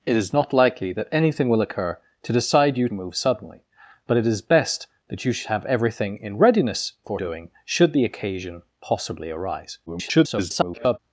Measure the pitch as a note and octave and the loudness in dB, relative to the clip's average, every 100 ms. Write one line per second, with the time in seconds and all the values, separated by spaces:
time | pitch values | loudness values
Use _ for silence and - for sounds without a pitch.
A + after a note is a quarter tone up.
0 | - A2+ F#2+ C#3+ C#3 C3 B2+ - F#2 F#2+ | 2 0 2 0 2 4 4 2 -6 -4
1 | - D#3 D#3+ D3 B2+ A2 G#2 - F2+ - | -2 0 0 2 2 2 2 -2 -4 -6
2 | _ _ - A#2+ - D3+ C#3+ B2 B2 G2+ | _ _ 0 0 4 4 4 2 -2 -2
3 | F2+ - C3 A#2 E2 - _ _ - _ | -8 -2 -2 -2 -8 -20 _ _ -20 _
4 | - A#2+ A2+ G#2+ _ E3 - - - _ | 0 2 2 -2 _ 4 4 -8 -10 _
5 | _ - B2+ A2+ - G#2+ - B2 A2+ - | _ -6 -4 -4 -4 -4 0 0 0 0
6 | G#2 G#2 G#2+ G2+ A3+ A3+ B2+ - - _ | -6 -6 -10 4 4 4 0 -2 -8 _
7 | - G2 F2+ D#2+ E2+ _ - - F3 D3 | -8 -6 -6 -8 -12 _ -8 2 4 4
8 | A2+ - G2+ F#2+ F#2 E2+ _ _ - - | 0 -2 -6 -6 -8 -12 _ _ -4 -4
9 | - D#2+ D#2+ D#2+ F#2 D2+ - - - E2+ | -4 -8 -8 -6 -6 -8 -10 -18 -12 -10
10 | - D#3+ D#3 G#2+ F2+ - F2 F2 - - | 0 2 4 0 -4 -2 -4 0 -2 -2
11 | _ | _